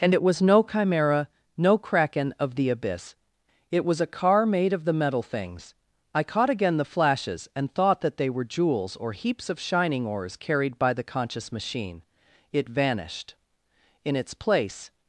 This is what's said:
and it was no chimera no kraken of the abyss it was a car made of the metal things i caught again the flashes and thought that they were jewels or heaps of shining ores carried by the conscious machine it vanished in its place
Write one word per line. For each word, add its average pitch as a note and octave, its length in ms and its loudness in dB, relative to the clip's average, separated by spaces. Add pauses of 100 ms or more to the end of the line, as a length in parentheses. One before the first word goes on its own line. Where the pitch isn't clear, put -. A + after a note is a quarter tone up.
and F3+ 140 4
it D3+ 80 2
was F#3 200 2
no G3+ 220 6
chimera D#3 640 0 (300)
no F#3+ 200 6
kraken D3+ 600 0
of C3 160 -2
the C3 140 0
abyss A2 460 -4 (540)
it E3+ 160 0
was E3 140 0
a D#3+ 80 0
car G3+ 380 2
made F#3+ 260 2
of E3 140 -4
the E3 80 2
metal C#3 280 0
things F2+ 540 -8 (380)
i D3+ 100 2
caught A#3+ 260 0
again F#3+ 280 2
the D3 80 0
flashes C#3 680 0
and C#3 180 -4
thought F#3+ 300 2
that D#3 160 -2
they C3+ 120 0
were B2 160 -4
jewels A#2+ 500 -2
or A2+ 160 -6
heaps A#3 380 -6
of E3+ 100 -4
shining D#3 480 0
ores G2 300 -6
carried C#3 420 -2
by B2+ 140 2
the B2 100 -4
conscious A#2+ 480 -6
machine G2+ 500 -8 (500)
it C#3 180 -2
vanished A#2 680 -4 (680)
in C#3+ 120 -2
its B2+ 180 -6
place D3 560 -2 (200)